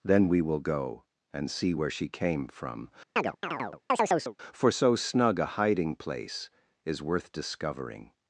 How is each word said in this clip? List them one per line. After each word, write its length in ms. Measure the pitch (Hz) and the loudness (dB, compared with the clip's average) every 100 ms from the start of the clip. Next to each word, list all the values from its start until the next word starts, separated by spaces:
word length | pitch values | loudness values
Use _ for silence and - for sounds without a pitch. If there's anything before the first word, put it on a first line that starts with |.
"Then 240 | 95 98 92 | 6 6 8
we 140 | 87 | 4
will 180 | 78 76 | 4 0
go 460 | 71 73 65 57 _ _ _ | -2 -2 -4 -10 _ _ _
and 180 | 71 71 | -8 -6
see 240 | - 92 | -2 -2
where 180 | 82 76 | 0 -2
she 160 | - 76 | -4 -8
came 420 | - 87 78 67 | -2 0 0 -4
from, 420 | - 64 58 - - - 226 196 - 180 147 110 78 _ 247 214 170 127 104 - | -10 -10 -10 -14 -18 -6 -4 -4 -6 -8 -6 -8 -10 _ 0 2 2 0 -10 -18
for 180 | - 127 | 2 2
so 280 | - 131 117 | 4 4 4
snug 420 | - 123 120 87 | 0 2 4 2
a 160 | 76 | -2
hiding 400 | - 107 92 80 | 0 2 2 0
place 560 | 73 - 64 - - - _ _ _ | -4 -8 -8 -8 -12 -14 _ _ _
is 180 | 80 73 | -8 -6
worth 280 | 76 87 - | -2 -4 -4
discovering." 800 | 78 - - 78 65 62 53 53 _ | -10 -10 -6 -6 -6 -10 -12 -18 _